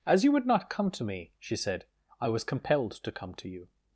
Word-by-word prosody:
"As 185 - +6
you 285 - +9
would 290 -3 +3
not 225 -6 +4
come 205 -2 +1
to 125 - -6
me," 95 -6 -6
she - - -5
said, - - -2 0.3
"I - - 0
was 115 0 +1
compelled 135 -4 +1
to - - -7
come 90 -2 -10
to 90 - -11
you." 90 -1 -11
120 Hz, 245 wpm, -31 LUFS, -, 0.3 s, you